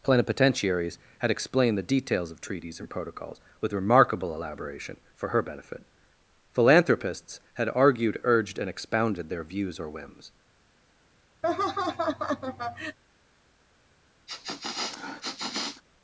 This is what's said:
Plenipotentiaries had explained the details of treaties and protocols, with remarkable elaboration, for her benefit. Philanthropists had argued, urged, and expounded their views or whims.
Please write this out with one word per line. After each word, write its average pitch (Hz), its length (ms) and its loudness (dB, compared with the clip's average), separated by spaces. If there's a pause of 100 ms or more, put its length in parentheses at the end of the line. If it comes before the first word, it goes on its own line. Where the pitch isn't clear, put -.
Plenipotentiaries 117 920 2 (220)
had 120 100 -2
explained 117 480 0
the 95 60 -2
details 92 480 0
of 80 100 -16
treaties 85 400 -10
and - 80 -12
protocols, 82 540 -10 (180)
with 107 140 -2
remarkable 98 600 4
elaboration, 71 640 -8 (180)
for - 140 -6
her 117 120 2
benefit. - 420 -12 (720)
Philanthropists 123 880 4 (140)
had 113 200 -2
argued, 117 500 4
urged, 113 340 2
and 95 120 -4
expounded 98 600 -2
their 85 140 -4
views 92 360 -4
or 80 80 -6
whims. 76 440 -14 (4000)